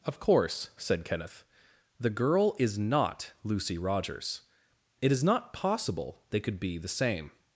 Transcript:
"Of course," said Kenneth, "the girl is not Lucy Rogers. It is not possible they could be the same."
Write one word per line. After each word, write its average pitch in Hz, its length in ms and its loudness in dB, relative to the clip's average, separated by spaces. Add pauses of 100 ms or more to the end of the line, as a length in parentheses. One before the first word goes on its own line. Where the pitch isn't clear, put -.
"Of - 160 -6
course," - 580 4
said 85 280 -2
Kenneth, 82 380 -6 (560)
"the 117 100 0
girl 151 480 2
is 110 180 2
not 107 580 0 (100)
Lucy 98 340 -2
Rogers. 90 640 -4 (580)
It 135 120 4
is 131 120 2
not 220 300 2
possible 101 760 -4
they 107 80 0
could 101 200 -4
be 87 200 -4
the 80 80 -8
same." 90 420 -2 (260)